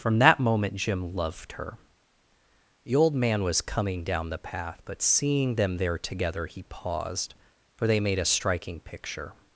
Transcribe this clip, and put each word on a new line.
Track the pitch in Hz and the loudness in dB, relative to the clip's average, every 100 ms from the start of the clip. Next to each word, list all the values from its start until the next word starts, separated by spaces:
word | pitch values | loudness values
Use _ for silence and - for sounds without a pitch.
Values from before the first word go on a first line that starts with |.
From | 117 110 | 4 8
that | 139 - | 8 6
moment | 120 110 101 | 2 2 0
Jim | 98 - 95 87 | -2 -2 -2 -2
loved | 92 80 - - | -2 -4 -4 -14
her. | - - - _ _ _ _ _ _ _ _ _ _ | -10 -10 -12 _ _ _ _ _ _ _ _ _ _
The | - | 0
old | 131 160 | 4 4
man | 139 120 107 | 4 2 2
was | 92 - | 2 0
coming | - - 101 90 | -2 -2 -2 -2
down | 85 85 82 | -2 -4 -4
the | 80 | -8
path, | - 90 85 - | -8 -8 -8 -10
but | - - | -14 -4
seeing | - - 143 143 131 | 0 2 2 0 0
them | 107 98 90 | 2 0 2
there | 90 85 | 0 0
together, | - 95 87 82 82 | -4 -4 -4 -4 -8
he | - | -10
paused, | - - 92 82 82 92 - - _ _ _ | -14 -10 -6 -4 -4 -6 -8 -12 _ _ _
for | _ | _
they | 113 110 | 2 2
made | 104 95 | 2 0
a | |
striking | 82 - 101 90 - 82 | 0 0 0 -2 -4 -12
picture. | - 78 - - 76 - _ | -12 -14 -12 -10 -12 -16 _